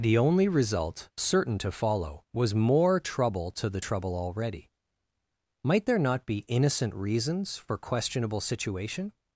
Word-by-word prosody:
The 115 0 +5
only 170 +10 +5
result 110 - 0
certain 135 - +3
to 95 -1 -3
follow, 90 -8 -2
was 115 -2 +1
more 150 +12 +5
trouble 100 - -2
to 110 - -3
the 95 -1 -6
trouble 95 -1 -3
already. 95 +6 -6 0.9
Might 205 - +3
there 245 -2 +4
not 130 -7 +1
be 105 -3 -4
innocent 125 -3 +2
reasons 115 - -2
for 105 -4 -6
questionable 115 -2 -2
situation? 115 - -4
115 Hz, 140 wpm, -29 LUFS, 100-140 Hz, 0.9 s, The